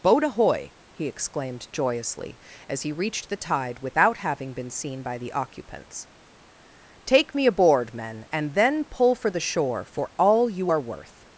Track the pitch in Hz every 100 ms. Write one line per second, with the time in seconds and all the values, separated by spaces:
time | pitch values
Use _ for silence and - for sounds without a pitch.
0 | 180 269 302 202 208 90 71 _ - -
1 | 147 - - 151 131 123 - - 131 120
2 | 113 - - - - - - 139 151 151
3 | 208 - - 202 165 151 127 123 131 156
4 | 202 233 180 143 135 127 123 - 147 131
5 | 131 123 123 - 131 - - 69 - -
6 | - - - - - _ - - - -
7 | - 262 311 285 262 190 175 135 113 113
8 | 113 113 113 156 151 143 240 302 294 -
9 | 247 247 220 175 - 175 139 110 101 -
10 | 139 - 190 220 240 185 180 160 117 143
11 | - - -